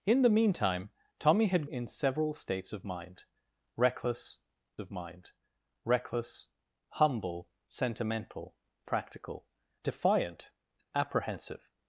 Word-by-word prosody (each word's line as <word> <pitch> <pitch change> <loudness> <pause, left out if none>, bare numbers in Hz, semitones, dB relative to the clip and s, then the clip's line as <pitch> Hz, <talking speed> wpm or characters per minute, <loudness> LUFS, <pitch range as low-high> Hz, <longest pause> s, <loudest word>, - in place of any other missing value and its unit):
In 240 +6 +6
the 245 - +9
meantime 120 - +3 0.3
Tommy 205 +9 +6
had 180 -6 +2
in 120 -2 -4
several 150 +5 +1
states 95 -10 -3
of 105 -2 -7
mind 90 -1 -7 0.5
reckless 120 0 +2 0.4
of - - -9
mind 90 -1 -9 0.5
reckless, 120 0 0 0.5
humble, 95 - +2 0.2
sentimental, 115 -3 -3 0.3
practical, - - -4 0.4
defiant, 85 -2 +1 0.4
apprehensive. - - -2
120 Hz, 95 wpm, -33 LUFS, 95-150 Hz, 0.5 s, the